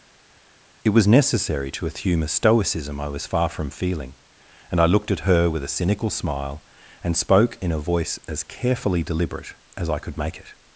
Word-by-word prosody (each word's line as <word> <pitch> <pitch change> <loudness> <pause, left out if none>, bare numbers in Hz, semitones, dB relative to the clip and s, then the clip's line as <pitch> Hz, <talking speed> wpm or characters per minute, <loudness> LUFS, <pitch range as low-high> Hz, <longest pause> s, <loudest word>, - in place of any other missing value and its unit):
It 110 - +5
was 105 -1 +5
necessary 115 - +4
to - - -5
assume 85 -3 -1
a - - -5
stoicism 85 -8 +2
I 75 - -4
was 70 0 -6
far 85 0 +1
from 80 -4 -6
feeling, 75 -4 -5 0.6
and 85 - +2
I 85 - +7
looked 105 +5 +2
at 95 - -1
her 85 -1 +5
with 80 -3 -3
a 70 - -3
cynical 100 +4 0
smile 70 -2 -4 0.4
and 85 -1 -1
spoke 100 +7 +4
in 90 - -2
a 80 - -1
voice 85 +2 -1
as 75 -2 -3
carefully 100 - -1
deliberate 85 +1 -4 0.2
as - - -4
I - - -1
could - - -10
make - - -4
it. - - -18
85 Hz, 190 wpm, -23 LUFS, 75-100 Hz, 0.6 s, I